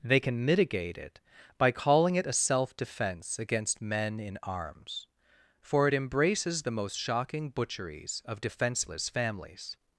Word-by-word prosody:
They 135 Hz, +2 st, +6 dB
can 120 Hz, -2 st, -2 dB
mitigate 150 Hz, -, +2 dB
it -, -, -14 dB, 0.4 s
by 130 Hz, -1 st, +6 dB
calling 155 Hz, +8 st, +5 dB
it 185 Hz, -, +2 dB
a 135 Hz, -, -3 dB
self 130 Hz, 0 st, +3 dB
defense 95 Hz, -, -4 dB
against 110 Hz, 0 st, -1 dB
men 110 Hz, 0 st, -2 dB
in 100 Hz, -2 st, -9 dB
arms, 95 Hz, -2 st, -8 dB, 0.5 s
for 145 Hz, -1 st, +3 dB
it 145 Hz, -, +4 dB
embraces 155 Hz, +6 st, +2 dB
the 125 Hz, -, -3 dB
most 105 Hz, -3 st, -4 dB
shocking 140 Hz, +6 st, -2 dB
butcheries 110 Hz, -11 st, -6 dB
of 110 Hz, -2 st, -8 dB
defenseless 120 Hz, +1 st, -1 dB
families. 115 Hz, -6 st, -5 dB
120 Hz, 145 wpm, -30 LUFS, 110-140 Hz, 0.5 s, They